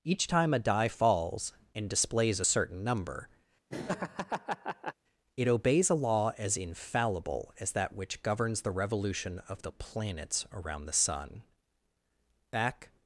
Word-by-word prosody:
Each 180 Hz, +4 st, +2 dB
time 165 Hz, -3 st, +4 dB
a 130 Hz, -, +4 dB
die 110 Hz, 0 st, +3 dB
falls, 110 Hz, -8 st, +2 dB, 0.2 s
and 105 Hz, -2 st, -6 dB
displays 115 Hz, -3 st, +3 dB
a -, -, +3 dB
certain 90 Hz, +3 st, +3 dB
number, 110 Hz, -7 st, -3 dB, 2.1 s
it 125 Hz, -1 st, 0 dB
obeys 130 Hz, -, +5 dB
a 170 Hz, -, +5 dB
law 110 Hz, -6 st, +2 dB
as 105 Hz, -1 st, +1 dB
infallible 95 Hz, +2 st, -3 dB
as -, -, -1 dB
that -, -, -2 dB
which 95 Hz, -1 st, -7 dB
governs 110 Hz, 0 st, 0 dB
the 100 Hz, -, -2 dB
revolution 95 Hz, -2 st, -2 dB
of 95 Hz, -, -10 dB
the -, -, -7 dB
planets 100 Hz, -9 st, -4 dB
around 80 Hz, -4 st, -8 dB
the 75 Hz, -, -11 dB
sun. -, -, +3 dB, 1.1 s
Back -, -, -2 dB
105 Hz, 135 wpm, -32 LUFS, 95-120 Hz, 2.1 s, obeys